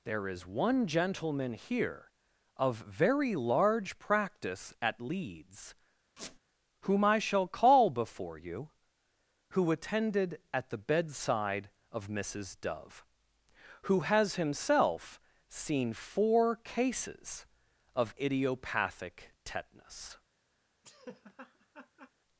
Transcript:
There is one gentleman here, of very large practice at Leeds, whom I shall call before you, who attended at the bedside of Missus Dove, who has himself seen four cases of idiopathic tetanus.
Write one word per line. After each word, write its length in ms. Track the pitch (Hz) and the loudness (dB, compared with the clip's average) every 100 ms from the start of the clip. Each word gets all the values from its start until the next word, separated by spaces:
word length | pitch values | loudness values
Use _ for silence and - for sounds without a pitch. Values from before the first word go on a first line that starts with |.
There 240 | 120 110 98 | -4 -4 -4
is 200 | 90 90 | -6 -6
one 400 | 104 202 262 208 | -2 0 2 0
gentleman 640 | 160 185 175 160 143 127 | 0 0 -4 -4 -4 -4
here, 580 | 110 - 240 110 69 - _ _ _ _ - | -6 -6 -4 -2 -6 -18 _ _ _ _ -2
of 200 | 131 110 | 0 0
very 580 | 104 98 180 285 269 | -10 2 4 4 0
large 640 | 180 120 131 202 226 190 - | 0 2 4 4 2 -4 -12
practice 760 | - 208 196 _ 98 90 - - | 0 0 0 _ -6 -6 -10 -2
at 200 | 117 110 | -2 -2
Leeds, 720 | 120 185 120 82 92 95 - - _ _ _ - - - _ _ _ _ | -6 -6 -6 -10 -16 -16 -16 -18 _ _ _ -16 -16 -16 _ _ _ _
whom 220 | - 202 | 0 4
I 160 | 208 214 | 4 4
shall 280 | - 202 185 | 2 0 0
call 420 | - 240 269 214 | 4 8 8 6
before 480 | 117 110 - 87 80 | 2 -4 -6 -8 -8
you, 340 | 87 87 156 _ _ _ _ _ _ _ _ | -8 -8 -8 _ _ _ _ _ _ _ _
who 220 | 196 170 | 2 2
attended 680 | 156 - 214 220 202 185 160 _ | 0 0 -2 0 0 -2 -4 _
at 180 | 131 - | -4 -4
the 80 | 113 | -8
bedside 920 | 101 156 165 139 - 117 104 101 101 _ _ | 0 0 0 -4 0 0 0 -2 -6 _ _
of 180 | 117 101 | -8 -4
Missus 460 | 104 98 104 95 - | -4 -4 -6 -8 -6
Dove, 500 | 92 76 - - _ _ _ _ _ _ - - | -6 -6 -10 -20 _ _ _ _ _ _ -20 -14
who 160 | - 190 | 0 0
has 360 | 147 214 208 - | 4 2 2 0
himself 840 | 156 143 - 285 107 82 - - _ _ _ | -2 -2 2 4 4 0 -10 -20 _ _ _
seen 460 | - - 143 120 | -8 -2 0 0
four 600 | 110 - - 220 226 233 226 | -4 -6 0 4 4 4 0
cases 880 | - - 254 - - - - - - _ _ _ _ | -6 -2 -2 -2 -8 -10 -12 -12 -14 _ _ _ _
of 200 | 131 113 - | -2 -2 -2
idiopathic 1120 | 139 135 135 127 - 110 95 - 90 - - _ | -2 0 0 -2 -2 0 0 -4 -14 -14 -20 _
tetanus. 760 | - 95 - - - - - - _ _ _ _ _ _ - - - - 202 - 254 _ _ 302 - _ 262 _ _ | -8 -8 -8 -20 -20 -16 -16 -18 _ _ _ _ _ _ -20 -18 -18 -18 -20 -20 -20 _ _ -20 -20 _ -20 _ _